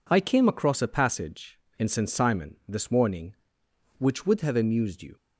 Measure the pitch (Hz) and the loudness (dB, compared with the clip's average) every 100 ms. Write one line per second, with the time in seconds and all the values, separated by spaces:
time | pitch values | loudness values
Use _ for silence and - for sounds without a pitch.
0 | - 180 - 254 240 - 147 139 120 - | 2 2 4 4 4 2 -2 0 -2 0
1 | 127 - 80 - - _ _ _ 110 - | 0 -2 -8 -12 -20 _ _ _ -4 -2
2 | 104 - 120 98 76 - - 104 - 120 | -4 0 0 0 -6 -16 -8 -8 0 2
3 | 117 90 82 - _ _ _ _ _ _ | 2 -2 -12 -18 _ _ _ _ _ _
4 | 131 127 180 214 151 120 110 113 110 87 | -2 -2 0 0 2 0 2 0 -2 -6
5 | 71 - _ | -16 -18 _